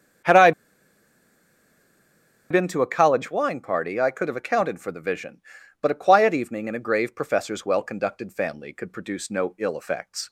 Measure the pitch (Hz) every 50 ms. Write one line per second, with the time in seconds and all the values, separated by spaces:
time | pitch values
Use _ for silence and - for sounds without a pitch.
0 | _ _ _ _ _ - 175 185 185 175 165 _ _ _ _ _ _ _ _ _
1 | _ _ _ _ _ _ _ _ _ _ _ _ _ _ _ _ _ _ _ _
2 | _ _ _ _ _ _ _ _ _ _ 160 185 185 175 - 151 127 - - -
3 | 165 156 135 123 131 - 156 220 294 277 175 131 - - 95 85 82 87 95 117
4 | 127 135 135 - 185 151 123 123 - - 240 233 190 147 104 - - 101 85 85
5 | 80 95 90 - - - - _ _ - - - - - _ _ - 147 147 -
6 | - 190 190 202 220 220 175 139 120 - 113 107 107 110 107 120 117 113 110 107
7 | 117 120 _ - 151 - - 98 - - 107 95 - 98 95 98 104 - 113 98
8 | 98 98 - - 113 98 - - 95 82 73 73 71 71 - - - 92 - 113
9 | 90 - 98 90 - - 101 95 92 90 - - 107 95 80 73 - - 76 62
10 | - _ _ - - -